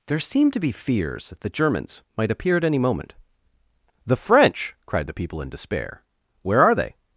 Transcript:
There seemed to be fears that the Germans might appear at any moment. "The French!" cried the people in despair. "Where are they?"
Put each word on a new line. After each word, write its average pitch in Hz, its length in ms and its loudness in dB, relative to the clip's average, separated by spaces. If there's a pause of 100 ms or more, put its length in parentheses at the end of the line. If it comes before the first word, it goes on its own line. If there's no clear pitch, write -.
There 151 120 0
seemed 285 340 2
to 233 60 -2
be 160 120 0
fears 90 580 -4
that - 120 -18
the 104 80 -6
Germans 131 520 -2 (160)
might 110 140 0
appear 175 260 0
at 165 60 0
any 151 160 2
moment. 123 340 -2 (920)
"The 123 100 2
French!" - 600 2 (100)
cried 80 220 -2
the - 60 -10
people 82 280 -6
in 67 80 -8
despair. 62 540 -8 (380)
"Where 101 200 2
are 220 140 6
they?" 62 220 -4 (200)